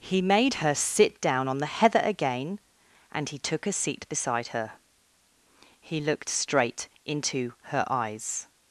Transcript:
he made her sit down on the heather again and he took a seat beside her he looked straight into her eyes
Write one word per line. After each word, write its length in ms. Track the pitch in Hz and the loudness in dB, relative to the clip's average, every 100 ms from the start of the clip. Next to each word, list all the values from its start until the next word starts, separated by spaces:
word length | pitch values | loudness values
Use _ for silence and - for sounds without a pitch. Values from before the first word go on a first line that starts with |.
he 160 | - 190 | 0 0
made 340 | 185 202 262 | 4 4 4
her 180 | - 156 | 2 0
sit 480 | 143 - - - - | 2 0 4 4 4
down 260 | 165 131 131 | 0 2 0
on 120 | 135 | -2
the 80 | 143 | -4
heather 340 | - 220 233 | 4 4 4
again 560 | - 190 139 123 147 202 _ _ _ _ _ | 0 0 -2 -2 -6 -8 _ _ _ _ _
and 180 | - 143 | -6 -6
he 80 | 143 | -6
took 300 | - 156 208 | -4 -4 -2
a 40 | |
seat 380 | - - - - | -2 -4 -6 -6
beside 380 | 151 - 120 120 | -4 0 -2 -2
her 260 | 120 110 - _ _ _ _ _ _ _ _ - _ | -6 -6 -10 _ _ _ _ _ _ _ _ -20 _
he 220 | - 160 | -6 -2
looked 260 | 147 147 - | -2 -2 -2
straight 640 | - - 143 120 - - _ | -4 2 2 2 -2 -14 _
into 480 | - 147 - 135 123 - | -6 -4 -2 -4 -6 -8
her 200 | - 139 - | -6 -2 0
eyes 600 | 131 110 107 - - - _ _ | -2 -2 -6 -8 -8 -10 _ _